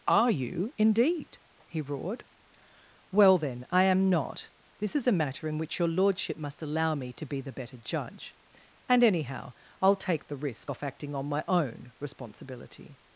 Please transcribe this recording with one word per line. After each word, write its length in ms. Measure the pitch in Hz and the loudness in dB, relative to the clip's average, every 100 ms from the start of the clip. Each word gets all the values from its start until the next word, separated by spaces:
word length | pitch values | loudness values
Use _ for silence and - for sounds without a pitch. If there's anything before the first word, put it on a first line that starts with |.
| - | 4
"Are 240 | 175 240 | 4 4
you, 420 | 156 127 - 220 - | 0 -2 -4 -4 2
indeed?" 600 | 214 214 269 349 - - _ _ | 4 4 2 0 -6 -16 _ _
he 160 | _ 160 | _ -8
roared. 420 | 139 143 170 240 - _ _ _ _ - - _ _ | -4 -6 -6 -8 -12 _ _ _ _ -20 -20 _ _
"Well, 260 | 196 196 185 | 6 8 6
then, 280 | 143 123 - | 2 -6 0
I 140 | 180 | 2
am 260 | 190 185 190 | 4 4 4
not. 400 | 175 127 - - _ _ _ | 4 0 -6 -14 _ _ _
This 160 | 208 | -2
is 100 | 294 | 0
a 60 | 240 | 2
matter 360 | 180 143 - 156 | 2 0 -2 -4
in 100 | 151 | -4
which 200 | 160 - | -4 0
your 100 | 170 | 0
lordship 500 | 165 196 190 - 156 | 4 2 2 -4 -4
must 240 | 147 - | -6 -6
allow 340 | 147 156 160 | -4 0 0
me 180 | 147 127 | 0 -4
to 120 | - | -8
be 160 | 131 139 | -6 -4
the 100 | 131 | -6
better 280 | 127 120 123 | -8 -10 -10
judge. 600 | - 156 123 196 - _ _ - - _ - | -6 -4 -4 -10 -18 _ _ -20 -20 _ 0
And, 160 | 247 | 4
anyhow, 500 | 233 180 127 127 135 - - - | 4 4 -2 -8 -10 -16 -20 2
I'll 140 | 190 196 | 2 2
take 320 | - 165 - | 0 -2 -4
the 80 | 139 | -6
risk 360 | 143 113 - | -6 -6 -8
off 140 | 135 | -6
acting 320 | 143 - 143 | -6 -6 -6
on 100 | 143 143 | -4 -2
my 160 | 147 - | -4 2
own 460 | 180 135 - 123 _ | 0 0 -6 -16 _
responsibility." 1000 | 143 - 120 - 131 123 131 - - 139 _ | -10 -8 -12 -12 -12 -12 -12 -14 -16 -20 _